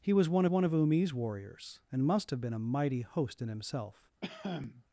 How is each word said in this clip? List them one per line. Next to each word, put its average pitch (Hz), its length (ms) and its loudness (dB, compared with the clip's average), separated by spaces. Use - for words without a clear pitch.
He 202 100 2
was 196 140 6
one 185 180 4
one 180 180 4
of 160 100 2
Umi's 156 400 4
warriors, 107 640 -8
and 131 160 0
must 196 240 0
have 127 120 -4
been 120 100 -4
a 110 80 -4
mighty 127 400 0
host 131 420 -4
in 117 60 -6
himself. 107 640 -8